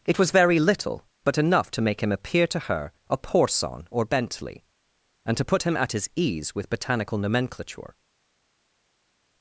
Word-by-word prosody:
It 175 - +1
was 190 -4 +4
very 175 -3 +6
little, 185 +5 +1 0.2
but 140 +2 +1
enough 170 +4 +3
to 115 - -3
make 105 -2 0
him 105 -2 +1
appear 170 - +1
to 175 - -3
her 80 - -4 0.2
a - - 0
Porson 60 +6 +1
or 115 -1 -1
Bentley, 120 -1 -4 0.6
and 115 - 0
to 140 - 0
put 190 -1 +1
him 170 -1 0
at 130 -4 -1
his 105 - -2
ease 115 - -2
with - - -7
botanical 110 -3 -2
nomenclature. 120 +5 -4
125 Hz, 165 wpm, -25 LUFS, 105-170 Hz, 0.6 s, very